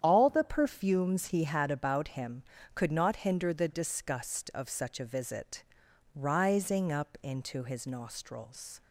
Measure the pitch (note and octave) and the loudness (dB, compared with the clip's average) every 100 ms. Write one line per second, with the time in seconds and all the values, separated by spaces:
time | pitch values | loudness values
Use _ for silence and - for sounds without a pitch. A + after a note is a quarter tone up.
0 | D#3+ G3 C#4 D#4 D#4 - D4 - F#3+ F#3 | 8 8 8 4 2 2 2 2 2 4
1 | F3+ F#3 - F3 D#3 D#3 C#3+ C#3 C#3 C#3 | 2 0 0 0 2 0 0 0 0 0
2 | C#3+ - A#2+ B2 - - - - E3 D#3 | -2 -6 -8 -10 -16 -20 -14 -2 0 4
3 | F3+ A3 G3+ F#3 F3 D#3+ E3+ E3 E3 - | 2 2 0 2 0 0 0 0 -4 -4
4 | - B2+ - - - - C3 - B2 - | -4 -6 -4 -8 -6 -8 -8 -6 -6 -6
5 | A#2+ C3 B2 A2 - - _ - _ _ | -6 -4 -4 -8 -10 -14 _ -20 _ _
6 | _ C#3+ C#3 D#3 F#3+ G3+ F#3 G3 F3+ D3 | _ -6 0 2 4 2 2 0 0 -2
7 | D3 - C#3 C3 - C3+ B2 B2+ C3+ B2+ | -4 -8 -6 -6 -4 -6 -6 -6 -6 -8
8 | A#2 - - A#2+ A2 - - - _ | -10 -12 -10 -12 -12 -14 -16 -16 _